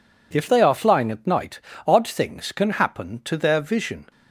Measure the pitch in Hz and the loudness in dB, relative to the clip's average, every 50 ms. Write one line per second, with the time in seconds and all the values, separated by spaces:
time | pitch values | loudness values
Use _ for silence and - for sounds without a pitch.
0 | _ _ _ _ _ _ - 147 - - 247 240 214 147 127 - - 220 196 147 | _ _ _ _ _ _ -4 -4 0 2 4 4 4 4 2 2 2 4 4 4
1 | 120 110 110 - _ 180 180 120 90 85 - - _ - - - - - 170 226 | 2 -2 -4 -4 _ 0 0 0 -2 -6 -16 -20 _ -20 -20 -8 0 4 4 4
2 | 226 - - - 123 78 - 175 - - - - 196 214 196 - 185 - - - | 2 0 -4 -4 -4 -4 -6 -12 -12 -12 -4 -2 -2 -2 0 0 0 -2 -2 -8
3 | 95 87 107 120 _ - 165 156 170 156 156 156 147 151 220 233 - - 98 76 | -10 -10 -12 -12 _ -6 -4 -2 0 0 0 0 -2 -2 -4 -4 -4 -6 -10 -12
4 | 73 _ _ _ _ _ | -14 _ _ _ _ _